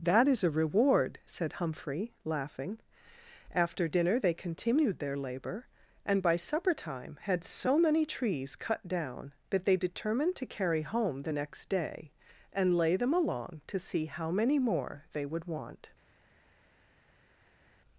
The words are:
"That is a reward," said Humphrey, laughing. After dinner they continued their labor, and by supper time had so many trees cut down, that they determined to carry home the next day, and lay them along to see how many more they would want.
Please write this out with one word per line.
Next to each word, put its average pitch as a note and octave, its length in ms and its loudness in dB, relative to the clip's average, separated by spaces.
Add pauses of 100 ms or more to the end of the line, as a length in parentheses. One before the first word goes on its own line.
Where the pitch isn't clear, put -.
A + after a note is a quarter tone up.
"That G3+ 240 4
is C#4 160 2
a F3 60 4
reward," D#3 760 2
said - 260 -4
Humphrey, E3 600 -4 (100)
laughing. D3+ 540 -4 (720)
After E3+ 360 2
dinner F3 320 2
they F#3 140 4
continued G#3+ 640 0
their C#3+ 180 -2
labor, C#3 520 -6 (360)
and G3 200 2
by E3+ 140 4
supper D#4+ 360 0
time C#3+ 480 -8
had F3 220 0
so - 340 0
many D#4+ 260 4
trees E3 520 -2
cut - 320 -4
down, C#3 480 -4 (160)
that F#3+ 140 0
they F#3+ 120 6
determined A3+ 600 0
to B3+ 100 -6
carry E3 340 0
home D#3 400 -2
the D3+ 120 -4
next D3 360 -6
day, E3 440 -2 (420)
and F#3 240 2
lay E3+ 180 4
them B3 180 0
along D#3 540 -2
to F#3+ 120 -4
see D#3 260 -2
how D#3+ 260 -4
many A#3+ 260 2
more E3 540 -2
they C#3+ 140 -4
would E3 180 -4
want. D3 460 -8 (2000)